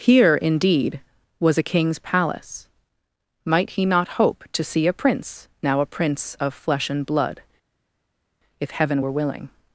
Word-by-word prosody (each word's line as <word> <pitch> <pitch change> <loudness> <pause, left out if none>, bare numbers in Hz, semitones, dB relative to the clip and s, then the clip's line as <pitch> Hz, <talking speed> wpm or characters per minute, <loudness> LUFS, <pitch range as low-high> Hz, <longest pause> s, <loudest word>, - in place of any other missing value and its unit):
Here, 245 -10 +7
indeed, 160 -3 +1 0.4
was 160 -2 +3
a 160 - -1
king's 160 -3 +1
palace. 180 -4 -2 0.8
Might 165 +5 +1
he 190 - +2
not 180 -1 +1
hope 225 - +2
to 160 - -1
see 160 +1 0
a 180 - +3
prince 265 +6 -2
now 140 -2 +1
a 145 - +2
prince 145 0 -3
of 140 -1 -3
flesh 145 -4 -2
and 140 0 -3
blood, 150 +1 -2 1.2
if - - -6
Heaven 150 -3 0
were 135 0 -2
willing? 145 -1 -4
160 Hz, 155 wpm, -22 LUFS, 145-175 Hz, 1.2 s, Here